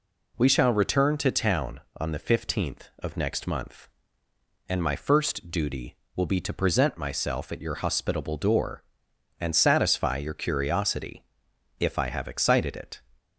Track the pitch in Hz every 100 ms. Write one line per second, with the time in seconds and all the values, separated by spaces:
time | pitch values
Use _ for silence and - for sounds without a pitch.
0 | _ _ _ - 131 - 127 104 98 139
1 | 139 151 135 - 110 85 62 62 _ -
2 | 80 76 - 117 - - 78 62 - -
3 | 85 - 71 - - 73 55 - - _
4 | _ _ _ _ _ _ - 92 80 69
5 | - 147 147 - 85 82 73 69 60 _
6 | _ - 85 92 - 82 95 110 147 -
7 | 73 - - 65 - 78 80 73 87 -
8 | - 80 76 78 98 113 58 107 _ _
9 | _ _ _ _ 85 82 147 147 98 -
10 | 69 67 73 76 - 71 69 87 107 -
11 | - - _ _ _ _ _ _ 85 -
12 | 65 69 67 - - 127 76 - - -
13 | _ _ _